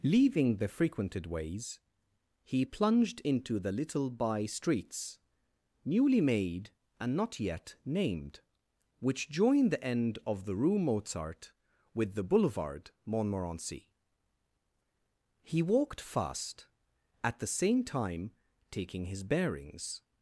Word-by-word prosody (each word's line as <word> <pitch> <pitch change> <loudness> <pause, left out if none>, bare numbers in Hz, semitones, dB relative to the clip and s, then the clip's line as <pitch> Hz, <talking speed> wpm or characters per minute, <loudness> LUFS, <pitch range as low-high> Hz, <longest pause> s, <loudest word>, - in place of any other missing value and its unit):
Leaving 185 - +6
the 105 - 0
frequented 100 - -1
ways, 85 +7 -6 0.6
he 130 0 +1
plunged 220 - +3
into 130 -5 0
the 100 0 -3
little 140 +2 -2
by 110 -3 -1
streets, 110 - -2 0.7
newly 245 - +5
made 100 -6 +1 0.3
and 125 +4 0
not 220 - -1
yet 90 -7 -5
named, 105 - -2 0.6
which 130 +3 0
join 235 - +5
the - - -1
end 120 -3 0
of 100 -3 -3
the 100 -3 -3
rue 180 - +4
Mozart 105 - -2 0.4
with 110 -4 0
the 105 -2 -2
boulevard 85 - +1 0.2
Montmorency. 100 -6 -3 1.5
He 165 +1 +1
walked 250 - +2
fast, - - -4 0.6
at - - 0
the - - -4
same 235 +8 +3
time 105 - -4 0.4
taking 90 -1 -6
his 95 +1 -7
bearings. 100 - -2
115 Hz, 115 wpm, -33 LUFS, -, 1.5 s, Leaving